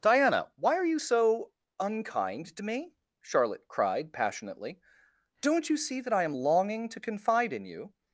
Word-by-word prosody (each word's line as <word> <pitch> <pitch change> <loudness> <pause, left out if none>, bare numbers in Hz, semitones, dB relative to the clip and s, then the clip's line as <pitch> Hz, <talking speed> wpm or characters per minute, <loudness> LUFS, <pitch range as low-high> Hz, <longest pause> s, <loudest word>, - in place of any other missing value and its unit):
"Diana, 260 +5 +5
why - - +3
are 370 - 0
you 325 -2 +2
so 230 - +2 0.3
unkind 190 - -4
to 215 - -11
me?" 255 +11 -5 0.3
Charlotte 480 - 0
cried, - - -1
passionately. - - -5 0.6
"Don't 315 +2 +2
you 305 - +4
see 265 -3 -3
that 245 -3 -5
I 190 -3 +4
am 155 -4 -2
longing 185 - +1
to 225 - -11
confide 230 +1 +1
in 100 - -7
you? 85 -3 -13
225 Hz, 160 wpm, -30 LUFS, 195-285 Hz, 0.6 s, Diana